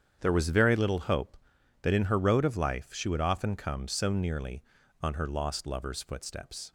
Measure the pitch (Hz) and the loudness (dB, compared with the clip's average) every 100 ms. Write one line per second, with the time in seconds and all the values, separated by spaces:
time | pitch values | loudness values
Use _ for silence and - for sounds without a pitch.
0 | _ _ 98 87 80 90 117 113 107 92 | _ _ 2 4 4 4 6 4 2 0
1 | - 82 62 - _ _ _ _ 90 101 | 0 0 -2 -14 _ _ _ _ 2 2
2 | 98 104 95 120 151 110 73 64 - - | 2 2 4 4 2 0 -2 -2 -8 -8
3 | 101 82 80 90 107 98 - 67 65 - | -2 0 0 0 -2 -4 -4 -6 -4 -2
4 | 101 98 87 78 64 65 _ _ _ _ | 0 0 0 -2 -6 -10 _ _ _ _
5 | 80 73 73 73 73 - 73 65 67 64 | -4 -2 -4 -2 -4 -4 -6 -6 -6 -8
6 | - 65 - - - - - | -10 -10 -10 -12 -14 -16 -14